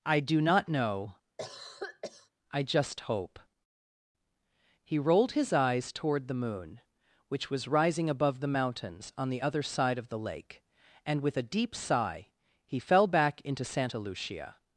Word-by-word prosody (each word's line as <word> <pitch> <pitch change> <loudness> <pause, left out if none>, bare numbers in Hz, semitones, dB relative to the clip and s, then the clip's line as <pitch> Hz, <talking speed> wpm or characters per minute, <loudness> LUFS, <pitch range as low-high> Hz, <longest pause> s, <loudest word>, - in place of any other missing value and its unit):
'I 155 -1 +3
do 155 +3 +2
not 175 +5 +5
know; 105 - -2 1.3
I 140 0 0
just 145 0 0
hope.' - - -5 1.4
He 155 - -1
rolled 180 - +5
his 295 -4 0
eyes 125 -2 +2
toward 145 -4 -2
the 135 - -4
moon 105 -10 -6 0.5
which 140 0 -4
was 135 -2 -3
rising 160 +3 +3
above 140 -2 +1
the 140 -1 -1
mountains 125 -9 -4
on 135 -1 -2
the 130 0 -4
other 150 +1 0
side 125 -2 0
of 120 - -15
the 115 - -6
lake, 110 0 -10 0.4
and 150 -1 0
with 145 0 -1
a 130 - 0
deep 220 - -2
sigh - - -1 0.4
he 130 - -4
fell 185 - +6
back 150 -5 +3
into 135 -2 -5
Santa 125 -2 -2
Lucia. 100 -4 -8
140 Hz, 155 wpm, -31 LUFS, 125-155 Hz, 1.4 s, fell